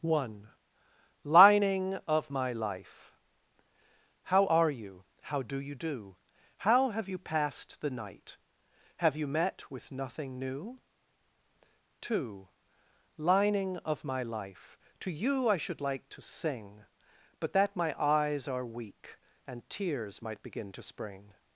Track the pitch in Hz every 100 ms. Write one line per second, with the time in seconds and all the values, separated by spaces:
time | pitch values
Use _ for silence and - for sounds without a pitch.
0 | 160 156 120 107 104 _ _ _ _ _
1 | _ _ 143 165 202 208 196 190 185 190
2 | - 156 - 139 127 117 110 95 98 -
3 | - _ _ _ _ _ _ _ _ _
4 | _ _ - 190 196 165 160 131 101 92
5 | _ _ - 147 120 135 139 135 165 131
6 | 98 92 _ _ _ _ 196 254 269 202
7 | 190 185 - 160 147 - - - 147 127
8 | 104 113 - - _ _ _ _ _ -
9 | 170 143 143 151 185 - - 127 - 131
10 | 135 - 139 127 131 135 202 254 _ _
11 | _ _ _ _ _ _ _ _ _ _
12 | - 214 120 98 95 _ _ _ _ _
13 | _ - 156 190 208 202 190 185 - 151
14 | 143 131 117 113 98 92 - - _ _
15 | 190 151 233 269 247 185 - 165 139 135
16 | _ - - - 160 123 101 104 - _
17 | _ _ _ _ 156 190 202 190 165 -
18 | 147 151 151 147 131 127 120 117 110 -
19 | - - _ _ - 123 _ - 190 139
20 | 107 - 113 110 101 123 101 98 - -
21 | 107 98 101 - _